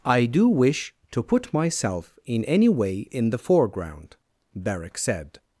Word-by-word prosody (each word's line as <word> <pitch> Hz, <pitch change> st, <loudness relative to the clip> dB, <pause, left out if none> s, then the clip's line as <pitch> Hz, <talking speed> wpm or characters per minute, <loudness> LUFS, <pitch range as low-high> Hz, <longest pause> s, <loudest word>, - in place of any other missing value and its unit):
"I 125 Hz, -2 st, +4 dB
do 175 Hz, -, +4 dB
wish 135 Hz, -, +2 dB, 0.2 s
to 120 Hz, -, -2 dB
put 245 Hz, -, -1 dB
myself 155 Hz, -, -2 dB
in 115 Hz, -2 st, -2 dB
any 200 Hz, +10 st, +5 dB
way 100 Hz, -, -1 dB
in 120 Hz, -4 st, 0 dB
the 125 Hz, -, -2 dB
foreground," 95 Hz, -, 0 dB, 0.4 s
Beric 90 Hz, -3 st, -7 dB
said. -, -, -4 dB
120 Hz, 150 wpm, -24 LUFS, -, 0.4 s, any